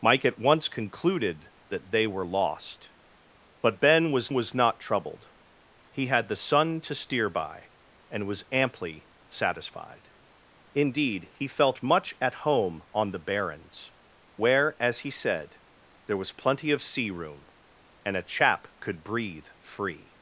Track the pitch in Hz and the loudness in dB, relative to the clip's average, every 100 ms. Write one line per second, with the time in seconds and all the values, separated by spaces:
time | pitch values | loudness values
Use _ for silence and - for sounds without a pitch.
0 | 110 131 127 117 123 156 - - 107 - | 6 6 4 2 4 4 2 -6 -8 0
1 | 175 185 101 80 - - _ 92 95 110 | 0 2 0 -2 -14 -20 _ -8 0 0
2 | 110 95 87 95 87 - - - - - | 2 -2 -2 0 0 -2 -10 -16 -20 -20
3 | _ _ _ _ _ _ 117 104 139 160 | _ _ _ _ _ _ 0 6 6 6
4 | 165 131 117 135 113 127 120 - - 101 | 6 0 0 -2 -2 2 2 2 -2 -2
5 | 80 - - - _ _ _ _ _ - | -2 -14 -20 -20 _ _ _ _ _ -6
6 | 127 127 107 104 - 147 160 165 - 139 | 0 0 0 -6 2 2 2 -2 -6 -10
7 | - 127 104 82 76 85 - _ _ _ | -4 -2 0 -2 -6 -12 -20 _ _ _
8 | _ 104 101 101 - 131 131 - 85 78 | _ -6 -4 -6 -4 -2 -2 -4 -10 -10
9 | - _ _ - 92 82 - - - - | -20 _ _ -2 -2 -2 -10 -14 -16 -18
10 | - _ _ _ _ _ - 143 143 135 | -20 _ _ _ _ _ -6 0 0 0
11 | 139 95 - - 139 - 139 - 123 175 | -2 -2 -8 -10 -8 2 2 2 2 2
12 | - - 131 - 151 135 95 80 - 107 | 2 -2 -4 -2 0 2 0 -4 -6 -2
13 | 104 92 80 101 92 76 76 - - _ | -2 -4 -4 -2 -2 -8 -18 -18 -18 _
14 | _ _ _ - 113 135 151 - 120 117 | _ _ _ 0 4 4 2 2 0 0
15 | 117 - 120 87 73 - - _ _ _ | -6 -4 -2 -2 -6 -18 -20 _ _ _
16 | - 101 95 - 131 139 151 143 - - | -4 -4 -4 -2 -2 0 0 -2 -2 -6
17 | 110 87 80 71 - _ _ _ _ _ | -6 -6 -10 -14 -20 _ _ _ _ _
18 | 104 95 - - 139 90 - _ - 87 | -6 -6 -6 2 2 2 -4 _ -8 -8
19 | 87 113 107 78 - - - - 98 73 | -6 -6 -6 -10 -18 -20 -18 -8 -6 -8
20 | 73 - | -20 -20